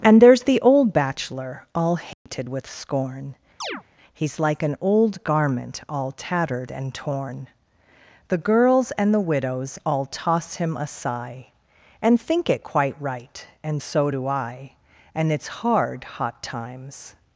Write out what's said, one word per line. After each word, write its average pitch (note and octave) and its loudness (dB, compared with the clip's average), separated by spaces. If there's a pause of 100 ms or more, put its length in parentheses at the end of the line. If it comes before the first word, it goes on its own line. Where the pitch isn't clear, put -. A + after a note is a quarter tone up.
And A3 10
there's B3 10
the C4+ 2
old C4 6
bachelor, C3 -4 (120)
all E3+ 2
hated - -10
with C3 -8
scorn, C3+ -6 (840)
He's D3+ -6
like D3+ 0
an D3 -2
old G#3 2
garment B2 -2
all C3+ -6
tattered C3+ -4
and C3 -8
torn, C3+ -8 (800)
The F#3 0
girls B3 2
and G3+ 2
the G#3+ 4
widows C3+ -2
all C#3 0
toss - -2
him E3 -4
a D3 -6
sigh, B2 -8 (540)
And A#3 4
think E4+ -2
it C3+ 0
quite C#3+ -2
right, B2+ -10 (160)
and D3+ -4
so C#3+ 0
do C3 -4
I, C3 -6 (420)
And D#3+ 0
it's D3+ -4
hard, B2+ -2
hot - -8
times. B2+ -12 (220)